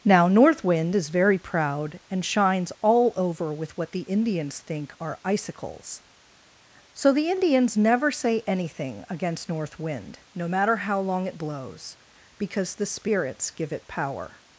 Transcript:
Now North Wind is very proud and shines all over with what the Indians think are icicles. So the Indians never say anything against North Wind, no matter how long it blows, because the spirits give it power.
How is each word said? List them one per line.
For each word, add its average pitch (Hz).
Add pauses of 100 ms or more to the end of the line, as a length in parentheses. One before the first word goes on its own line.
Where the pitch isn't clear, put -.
Now 185
North 233
Wind 170
is 160
very 185
proud 151 (100)
and 185
shines 190 (100)
all 233
over 170
with 151
what 165
the 190
Indians 190
think 151
are 160
icicles. - (920)
So 277
the 302
Indians 302
never 240
say 226
anything 156
against 170
North 156
Wind, 135 (140)
no 170
matter 196
how 196
long 185
it 175
blows, 135 (400)
because 196
the 202
spirits 185
give 156
it -
power. 135 (160)